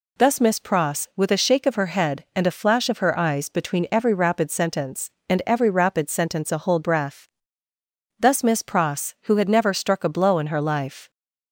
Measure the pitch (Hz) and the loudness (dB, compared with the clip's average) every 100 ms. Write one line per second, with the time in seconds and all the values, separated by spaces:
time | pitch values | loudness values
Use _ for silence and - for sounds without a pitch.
0 | _ _ 254 - 226 214 - 190 151 147 | _ _ 2 4 0 0 -2 0 0 -4
1 | - - 190 196 - 269 277 226 185 185 | -8 -2 0 2 2 2 2 -2 -2 0
2 | 160 139 _ - 180 - 208 240 - 220 | -2 -2 _ -2 -2 0 0 2 0 0
3 | 180 175 170 143 147 180 - 180 175 220 | 0 0 0 -2 -4 -6 -2 -2 0 0
4 | 240 185 170 170 156 - 165 160 135 - | 0 2 0 0 -2 -2 -2 -2 -8 -8
5 | - _ - 180 - 240 233 185 185 170 | -12 _ -2 -2 0 2 2 4 2 0
6 | 147 - 165 165 156 156 - 175 160 160 | -4 -2 -2 -4 -4 -4 0 0 2 -2
7 | 139 - - _ _ _ _ _ _ _ | -2 -10 -20 _ _ _ _ _ _ _
8 | _ _ 233 277 233 226 - 185 156 147 | _ _ 2 4 0 0 -2 0 0 -4
9 | - - - 208 190 220 208 185 - 196 | -10 -10 0 0 4 2 2 -2 -2 0
10 | 165 160 190 175 151 156 151 151 139 - | -2 0 2 2 0 -4 -2 -4 -4 -12
11 | - _ _ _ _ | -20 _ _ _ _